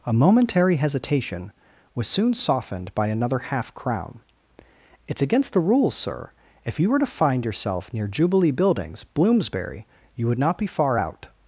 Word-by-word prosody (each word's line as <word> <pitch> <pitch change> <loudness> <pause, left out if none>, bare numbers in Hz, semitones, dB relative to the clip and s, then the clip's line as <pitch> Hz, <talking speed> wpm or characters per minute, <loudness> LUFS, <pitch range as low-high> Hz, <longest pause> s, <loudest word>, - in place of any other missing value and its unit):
A 120 - -2
momentary 185 - +4
hesitation 130 -9 -3 0.4
was 120 -4 -1
soon 230 - +5
softened 100 - 0
by 105 0 0
another 120 +4 -2
half - - -6
crown. - - -7 0.9
"It's - - -4
against 245 - +2
the 190 - +4
rules, 225 +10 +2
sir. - - -2 0.3
If - - -8
you 175 +6 +2
were 280 +3 +2
to 285 - +2
find 140 - 0
yourself 100 -2 -4
near 110 -3 -4
Jubilee 170 - +2
Buildings, 180 +6 -1
Bloomsbury, 155 - -1 0.3
you 120 -2 -3
would 120 +1 -1
not 165 +6 +1
be 210 - -3
far 140 -9 0
out." 115 - -5
140 Hz, 160 wpm, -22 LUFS, 115-190 Hz, 0.9 s, soon